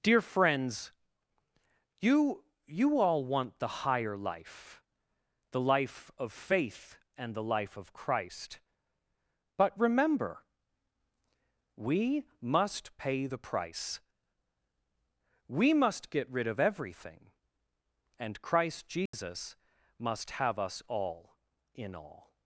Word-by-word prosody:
Dear 230 +2 +8
friends, 135 - +2 1.1
you 275 +5 +4 0.2
you 265 - +3
all 170 - +4
want 130 -4 -2
the - - -4
higher 115 -6 +1
life, 85 -5 -9 0.7
the 130 - 0
life 135 -1 +1
of - - -6
faith, - - -1 0.2
and 120 -3 -8
the 110 - -4
life 110 -3 -2
of 100 - -14
Christ, - - -4 1.0
but 195 +1 +4
remember, 265 +5 +3 1.3
we 225 - 0 0.2
must 195 +12 0
pay 135 0 -2
the 130 -2 -6
price 85 -7 -5 1.5
We 220 - +5
must 250 -9 +3
get 145 -4 -1
rid 125 -2 -2
of 110 - -3
everything 200 - -2 0.9
and 110 -4 -8
Christ 170 -1 +1
Jesus 170 - -6 0.4
must - - -4
have - - 0
us - - -4
all 85 +1 -5 0.4
in 95 -2 -10
all. 75 -3 -18
135 Hz, 105 wpm, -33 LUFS, -, 1.5 s, Dear